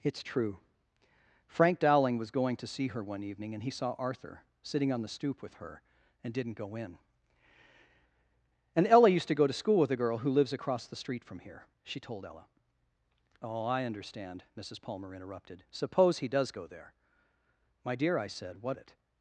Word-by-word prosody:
"It's 145 -2 -3
true. 110 -7 -3 0.9
Frank 170 +1 +4
Dowling 145 -5 +5
was 115 -1 -7
going 130 -2 0
to - - -11
see 135 -2 -3
her 120 -3 -7
one 100 0 -8
evening 105 +2 -9
and 105 0 -9
he 135 - -3
saw 125 -1 -4
Arthur 130 0 -7 0.2
sitting 140 -3 0
on 125 -2 -2
the 110 - -7
stoop 135 +5 -6
with - - -14
her, - - -15 0.4
and 120 -1 -8
didn't 125 -4 -4
go 105 0 -10
in. 110 -8 -10 1.8
And 165 +1 +5
Ella 230 0 +10
used 175 -3 +2
to 155 - +2
go 150 -1 +5
to 135 - -4
school 215 +4 +3
with 150 -3 +4
a 135 - +1
girl 115 -2 -1
who 140 - -1
lives 140 0 +3
across 125 -3 -4
the - - -14
street 125 -3 -7
from 90 - -15
here. - - -19 0.2
She - - -8
told - - -12
Ella" - - -17 0.9
"Oh, 115 -1 -6
I 130 +2 0
understand," 100 -4 -10
Missus - - -12
Palmer 95 0 -11
interrupted. 95 -1 -15
"Suppose 180 -2 +3
he 135 - -4
does 135 -2 0
go - - -12
there. - - -19 0.9
My 125 0 -3
dear, 160 +7 +1
I 105 - -5
said, 95 -2 -11
'What 130 +2 -5
it?'" - - -22
125 Hz, 195 wpm, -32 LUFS, 105-140 Hz, 1.8 s, Ella